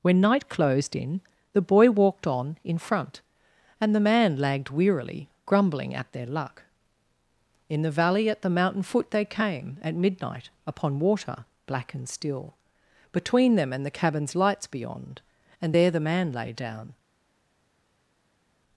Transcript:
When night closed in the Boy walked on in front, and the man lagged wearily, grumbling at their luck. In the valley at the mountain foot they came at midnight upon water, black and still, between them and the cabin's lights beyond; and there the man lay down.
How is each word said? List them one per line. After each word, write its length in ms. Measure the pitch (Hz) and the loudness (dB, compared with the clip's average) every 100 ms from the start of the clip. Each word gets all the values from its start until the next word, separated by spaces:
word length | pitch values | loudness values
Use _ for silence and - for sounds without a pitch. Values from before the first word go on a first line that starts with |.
When 180 | 180 180 | 4 4
night 300 | 202 226 - | 4 2 -2
closed 460 | - 147 135 - | 0 2 2 0
in 260 | - 123 185 _ _ _ | -6 -6 -8 _ _ _
the 80 | 208 | -2
Boy 300 | 175 196 240 | 4 6 8
walked 340 | 208 196 - | 6 2 2
on 320 | 160 127 135 160 | -6 -4 -6 -8
in 140 | - 165 | -6 -6
front, 420 | - 202 123 - _ _ _ _ _ _ | -2 -4 -4 -14 _ _ _ _ _ _
and 140 | 214 | 0
the 60 | 214 | 2
man 380 | 208 233 220 139 | 4 4 2 2
lagged 320 | 139 135 131 | -2 -2 -4
wearily, 600 | 143 190 165 101 87 143 _ | 0 2 2 -4 -12 -14 _
grumbling 480 | - 202 196 147 131 | 2 2 2 -2 -6
at 180 | 131 127 | -8 -10
their 120 | 135 | -10
luck. 380 | 120 156 131 - _ _ _ _ _ _ _ _ _ _ _ | -8 -8 -8 -14 _ _ _ _ _ _ _ _ _ _ _
In 120 | 151 | -2
the 80 | 160 | 0
valley 380 | 147 170 196 220 | 2 2 2 0
at 120 | 208 | -2
the 80 | - | 0
mountain 320 | 175 185 190 | 2 0 -2
foot 300 | 185 240 - | -2 -2 0
they 140 | 214 | -2
came 520 | 208 - 214 147 135 147 | -2 -2 -2 -4 -10 -8
at 100 | 160 | -6
midnight 560 | 165 190 185 135 120 - _ | 0 0 -2 -10 -10 -16 _
upon 340 | - - 151 139 | -14 -4 -4 0
water, 460 | 175 208 - - - _ - | 0 0 -4 -12 -14 _ -8
black 260 | 131 - | -8 -6
and 140 | 139 123 | -12 -12
still, 480 | - 151 135 156 _ _ _ _ _ _ | -8 -6 -6 -10 _ _ _ _ _ _
between 460 | 175 - 247 254 214 | -6 0 4 4 4
them 140 | 135 | 0
and 140 | 131 | -4
the 60 | 139 | -8
cabin's 420 | - 165 151 147 | -2 0 0 -4
lights 320 | 175 196 196 | 0 0 0
beyond; 560 | - 131 120 127 127 131 _ _ _ _ | -10 -10 -10 -12 -14 -18 _ _ _ _
and 140 | 165 | 2
there 180 | 170 180 | 4 4
the 80 | 165 | 2
man 320 | 156 175 175 | 0 -2 -2
lay 220 | 123 113 | -6 -8
down. 400 | 113 120 110 113 - _ _ _ _ _ _ _ _ _ _ _ _ _ _ _ _ _ | -8 -10 -10 -16 -20 _ _ _ _ _ _ _ _ _ _ _ _ _ _ _ _ _